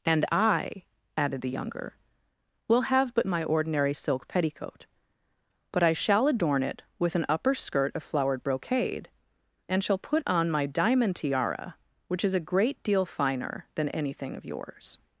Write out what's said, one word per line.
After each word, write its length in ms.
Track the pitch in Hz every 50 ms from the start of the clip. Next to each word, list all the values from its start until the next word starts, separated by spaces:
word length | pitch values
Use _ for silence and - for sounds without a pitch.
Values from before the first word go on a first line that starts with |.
| _
"And 220 | 165 160 156 151 -
I," 540 | - 180 214 226 180 151 - - - 185 _ _ _ _ _ _ _
added 260 | - 147 139 135 131
the 80 | 131 131
younger, 460 | 131 131 127 120 - - - - _ _ _ _ _ _ _ _ _ _ _ _ _ _ _
"will 160 | - 226 247 240
have 300 | 247 254 262 269 247 -
but 140 | - -
my 160 | 190 180 165 160
ordinary 500 | - 160 160 156 160 156 147 143 139 143
silk 340 | - - - 135 139 -
petticoat, 600 | - - 185 160 156 - - - - _ - - _ _ _ _ _ _ _ _ _ _ _ _ _ _ _ _ _
but 120 | - 180 170
I 100 | 165 165
shall 340 | - - - 202 214 254
adorn 360 | 294 277 208 180 151 143 135 131
it 180 | 131 - - - _ _
with 180 | _ 170 170 -
an 120 | 170 160 -
upper 240 | 151 160 - 262 269
skirt 420 | - - - - 139 135 139 -
of 80 | 156 -
flowered 400 | - - 147 135 135 135 127 _
brocade, 680 | 143 131 135 - - 254 262 185 - - 69 175 - _ _ _ _ _ _ _ _ _ _ _ -
and 140 | 185 196 190
shall 140 | - 196
put 260 | 185 - - 294 320 -
on 260 | - 185 170 165 170
my 140 | 160 151 143
diamond 500 | 143 139 170 170 214 262 254 247 202 175
tiara, 600 | - - 139 139 131 120 92 - - - 175 - _ _ _ _ _ _
which 180 | _ 180 180 -
is 80 | 190 185
a 60 | 180
great 420 | 160 - 180 190 208 269 277 _ _
deal 220 | 214 202 190 185
finer 600 | - - - 143 135 135 127 113 - - - - _ _
than 140 | - 151 143
anything 460 | - 160 151 139 139 - 135 131 -
of 100 | - -
yours." 520 | - - 62 - - - - - - - - _ _ _ _